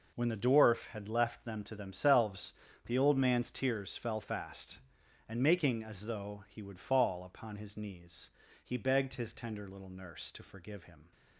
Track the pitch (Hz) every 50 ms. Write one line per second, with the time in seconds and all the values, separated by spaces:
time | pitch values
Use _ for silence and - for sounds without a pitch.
0 | _ _ _ - 120 120 110 101 107 123 135 147 139 120 117 - - - - 110
1 | 101 104 113 120 120 117 - - _ 120 110 110 101 - 110 98 101 95 95 -
2 | - 147 139 127 113 104 98 95 - - - - - - - - _ - 120 127
3 | 135 147 143 135 131 127 123 120 120 - - - - 127 117 104 98 - - -
4 | - 117 110 110 - - 113 95 82 80 - - - - - - - _ _ _
5 | _ _ _ _ _ - 113 120 131 147 175 175 - 135 120 113 110 110 107 95
6 | 104 110 113 101 101 101 104 104 98 - - 110 101 98 95 87 - - 135 131
7 | 123 104 92 90 90 92 - - - 110 104 104 107 104 - 107 107 101 95 87
8 | 85 90 - - - - _ _ - _ - - _ - 123 120 98 131 131 135
9 | 131 131 - - 120 107 - - - 117 110 104 104 95 95 98 95 95 92 95
10 | 95 87 76 - - - - - 107 - - 95 85 107 104 98 - - 85 73
11 | - - _ _ _ _ _